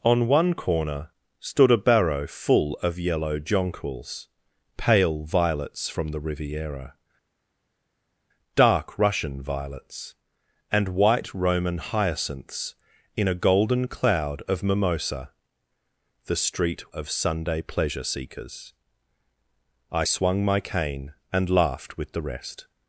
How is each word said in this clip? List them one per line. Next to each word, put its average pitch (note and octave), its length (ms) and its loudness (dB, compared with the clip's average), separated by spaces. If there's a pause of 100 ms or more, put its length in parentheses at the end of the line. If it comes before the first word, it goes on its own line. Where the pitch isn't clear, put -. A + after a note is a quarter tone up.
On A#2+ 240 4
one E3+ 280 4
corner D#2 560 -2 (280)
stood - 300 6
a A#2+ 80 8
barrow F2 480 4
full E2 560 0
of F2 160 0
yellow D#2+ 400 -2
jonquils, D#2 920 -4 (460)
pale F2 500 4
violets D#2+ 640 0
from D#2+ 180 -4
the D2+ 120 -4
Riviera, D2 760 -6 (1600)
dark A2 440 4
Russian D#2 440 0
violets, C#2 720 -8 (560)
and G#2 180 0
white G2+ 460 2
Roman F2+ 420 0
hyacinths - 1000 -4 (400)
in G2 140 0
a F#2 60 0
golden G#2+ 540 2
cloud D#2 600 -2
of F#2+ 140 -2
mimosa. F#2 680 -2 (960)
The F2 120 -2
street - 580 -4
of D#2 160 -8
Sunday D#2+ 520 -2
pleasure D2 440 -4
seekers. - 680 -10 (1200)
I D#2+ 120 0
swung F#2 400 0
my G2+ 200 2
cane C#2+ 500 -4 (220)
and F#2 160 0
laughed E2 480 0
with D#2 160 -8
the E2 80 -4
rest. - 440 -10 (240)